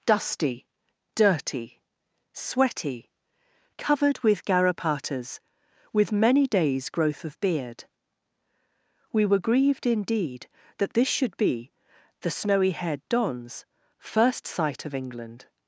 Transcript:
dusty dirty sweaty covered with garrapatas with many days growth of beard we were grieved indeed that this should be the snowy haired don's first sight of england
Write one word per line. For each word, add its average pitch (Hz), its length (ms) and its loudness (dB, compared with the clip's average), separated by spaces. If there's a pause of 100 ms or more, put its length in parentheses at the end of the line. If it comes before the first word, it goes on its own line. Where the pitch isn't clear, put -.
dusty 156 600 -2 (500)
dirty 156 680 0 (520)
sweaty 151 760 -4 (680)
covered 285 420 0
with 214 260 2
garrapatas 165 920 -2 (540)
with 208 180 2
many 247 360 4
days 147 420 0
growth 156 340 0
of 151 160 -10
beard 139 460 -2 (1300)
we 214 140 4
were 196 140 4
grieved 262 460 2
indeed 208 640 -2 (300)
that - 160 -2
this 254 140 2
should - 300 -2
be 127 340 0 (500)
the 170 100 -2
snowy 196 420 0
haired 160 380 -4
don's 131 560 -4 (320)
first - 500 0
sight 151 380 -4
of 139 100 -6
england 120 520 -8 (220)